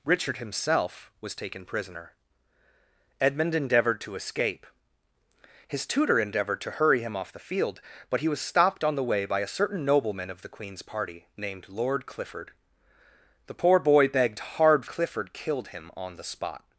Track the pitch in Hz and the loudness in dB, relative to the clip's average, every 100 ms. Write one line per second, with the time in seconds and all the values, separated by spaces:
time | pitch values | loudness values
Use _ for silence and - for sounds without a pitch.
0 | 143 175 - 117 113 - - 160 90 - | 0 0 0 -6 -8 -6 0 2 0 -6
1 | - _ 107 - 104 95 90 110 92 85 | -20 _ -12 -8 -10 -10 -6 -6 -6 -12
2 | 85 _ _ _ _ _ _ _ _ _ | -14 _ _ _ _ _ _ _ _ _
3 | _ _ 139 139 165 160 135 120 113 110 | _ _ 0 2 0 0 4 4 4 -2
4 | - 95 - - 117 85 - _ _ _ | -6 -10 -8 -2 -2 -4 -18 _ _ _
5 | _ _ _ _ - - _ 139 - - | _ _ _ _ -20 -20 _ -8 -2 0
6 | 294 127 104 104 101 98 113 - 156 131 | 2 2 2 0 -2 -4 -6 2 4 4
7 | 113 101 90 - - 190 131 95 - - | 0 -6 -8 -12 -6 -2 -2 -4 -20 -20
8 | - 127 156 143 - 180 185 - 156 143 | -4 -2 0 -2 0 4 4 2 -2 0
9 | 123 104 98 98 101 - 196 190 139 143 | 0 0 0 -2 -2 -2 -2 0 4 4
10 | 117 98 92 92 - - 101 95 - 110 | 4 -6 -8 -10 -14 -12 -12 -12 -8 -6
11 | 95 85 _ - 101 95 87 98 123 135 | -4 -8 _ -8 -8 -8 -10 -4 -2 -2
12 | - - 98 87 82 _ _ _ _ _ | -6 -10 -10 -10 -14 _ _ _ _ _
13 | _ _ _ _ - - 175 185 143 147 | _ _ _ _ -16 0 4 6 8 6
14 | 139 135 120 107 - - 156 151 - - | 6 4 0 -2 -12 4 6 6 2 -4
15 | 170 - 98 - - 139 107 87 80 - | -4 -4 -8 -8 -4 -4 -6 -14 -14 -10
16 | 92 85 85 - 87 76 _ | -10 -10 -14 -8 -8 -8 _